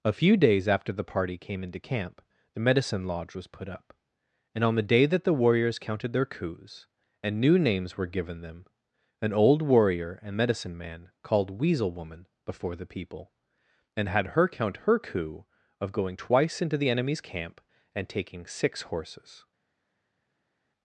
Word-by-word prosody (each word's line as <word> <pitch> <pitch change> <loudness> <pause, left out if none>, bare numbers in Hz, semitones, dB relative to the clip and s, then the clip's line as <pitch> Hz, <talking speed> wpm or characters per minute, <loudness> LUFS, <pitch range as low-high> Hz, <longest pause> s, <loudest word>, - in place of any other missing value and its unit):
"A 110 - +2
few 185 +7 +6
days 100 - +5
after 100 +2 +1
the 105 0 -5
party 90 -2 -3
came 95 +1 -8
into 90 -1 -10
camp - - -6 0.3
the - - -8
medicine 120 -5 +2
lodge 85 0 -6
was 95 -1 -11
put - - -14
up, - - -14 0.6
and 115 - -1
on 115 0 +3
the 110 - +3
day 120 +5 +6
that 180 +4 +2
the 180 - +4
warriors 115 -3 +3
counted 110 +2 -6
their 130 +1 +3
coups, 85 -9 -11 0.4
and 105 0 -3
new 150 +10 +6
names 95 - 0
were 95 - -2
given 90 -2 -6
them, 85 +2 -15 0.5
an 110 -2 -2
old 140 +9 +6
warrior 95 - +3
and 100 -1 -9
medicine 115 -7 -1
man 85 +1 -13
called 100 -1 -1
Weasel 160 - +1
Woman 85 +1 -14 0.2
before - - -7
the - - -12
people, - - -13 0.6
and 105 -2 -2
had 100 0 +1
her 165 - +4
count - - -5
her 225 +2 +5
coup 80 - -7 0.3
of 100 -1 -4
going 95 -2 -3
twice 130 - +2
into 160 -4 0
the 145 -3 +1
enemy's 125 +6 -1
camp 85 -2 -9 0.3
and - - -5
taking 85 -1 -8
six - - -3
horses. - - -11
105 Hz, 175 wpm, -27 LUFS, 90-125 Hz, 0.6 s, few